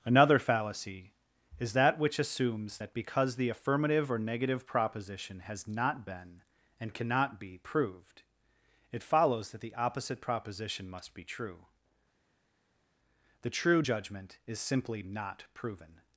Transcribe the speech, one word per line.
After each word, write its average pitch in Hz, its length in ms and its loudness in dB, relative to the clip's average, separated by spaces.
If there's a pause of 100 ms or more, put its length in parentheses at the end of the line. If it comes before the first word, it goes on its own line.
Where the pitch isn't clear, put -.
Another 135 360 10
fallacy 101 720 -2 (480)
is 117 140 -4
that 135 260 6
which 151 180 0
assumes 113 640 -2
that - 180 -10
because 127 400 0
the 123 140 0
affirmative 147 600 0
or 117 80 2
negative 120 460 -2
proposition 101 760 -4
has 104 260 -10
not 113 400 -2
been, 90 360 -12 (360)
and 113 160 -8
cannot 120 460 0
be, 92 180 -12
proved, 95 640 -4 (680)
it 120 100 -8
follows 139 480 2
that 110 120 -12
the 113 140 -10
opposite 120 460 -4
proposition 104 720 -6
must 92 240 -14
be - 100 -14
true. 95 420 -12 (1800)
The 120 80 -2
true 170 320 4
judgment 104 680 -2
is 113 120 -6
simply 117 440 0
"not 98 400 -8 (100)
proven." 85 480 -10 (140)